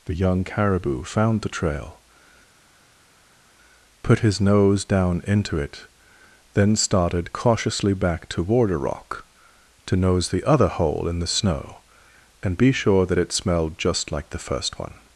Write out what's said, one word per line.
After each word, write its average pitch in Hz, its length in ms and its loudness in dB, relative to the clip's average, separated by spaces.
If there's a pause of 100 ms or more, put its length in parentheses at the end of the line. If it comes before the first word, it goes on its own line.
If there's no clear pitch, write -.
The 92 100 -4
young 92 280 2
caribou 92 600 -2
found 110 380 0
the - 80 -6
trail, - 520 -6 (2000)
put - 160 4
his 104 220 0
nose 101 440 4
down 90 420 0
into 101 300 0
it, - 300 -8 (680)
then 101 240 4
started 87 560 -2
cautiously 110 600 0
back 92 360 -2
toward 104 420 0
a 85 60 -2
rock - 500 -8 (600)
to 95 100 0
nose 92 320 2
the 92 140 -2
other 120 260 4
hole 82 380 -2
in 85 120 -4
the 85 80 -4
snow - 520 -2 (640)
and 92 140 -2
be 127 140 6
sure 95 360 2
that 90 120 0
it 87 160 0
smelled 82 460 -2
just - 320 -4
like 73 200 -8
the - 80 -10
first - 400 -8
one. 50 160 -12 (220)